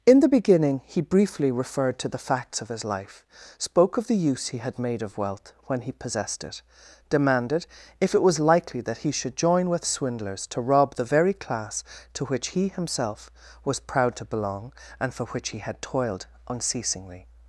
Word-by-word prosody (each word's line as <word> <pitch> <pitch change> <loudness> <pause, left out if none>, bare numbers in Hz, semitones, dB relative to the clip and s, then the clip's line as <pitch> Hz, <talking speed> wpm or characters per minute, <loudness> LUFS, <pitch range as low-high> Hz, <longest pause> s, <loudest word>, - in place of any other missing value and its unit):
In 250 +3 +11
the 310 +1 +7
beginning 175 - +5
he 175 - -1
briefly 165 -5 +3
referred 130 +1 -1
to - - -3
the - - -8
facts - - -2
of - - -11
his 115 -1 -6
life, 100 -1 -6 0.4
spoke 180 +6 +3
of 230 - -1
the 235 - +3
use 145 -9 +1
he 125 - -6
had 125 +2 -7
made 120 -2 -3
of 110 -1 -8
wealth 100 0 -5
when 130 -3 -2
he 130 +2 -7
possessed 115 -6 -4
it, - - -10 0.5
demanded 145 +2 +2 0.3
if 190 +1 +2
it 205 - +6
was 180 -4 +5
likely 160 -4 +4
that 115 0 -6
he 150 - +1
should 130 -2 -3
join 180 +2 +3
with 175 -1 -1
swindlers 105 -8 -2
to 125 - -5
rob 140 +3 +4
the 125 - -1
very 160 +10 +4
class 110 - -5 0.3
to - - -4
which 130 -2 -3
he 190 +1 0
himself 150 - -4 0.4
was - - 0
proud 125 -4 +1
to - - -9
belong, 105 +2 -5 0.3
and 130 -2 -2
for 125 - -5
which 125 +1 -5
he 110 - -9
had 110 +1 -9
toiled 115 - -3 0.2
unceasingly. 95 - -3
130 Hz, 190 wpm, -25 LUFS, 115-165 Hz, 0.5 s, In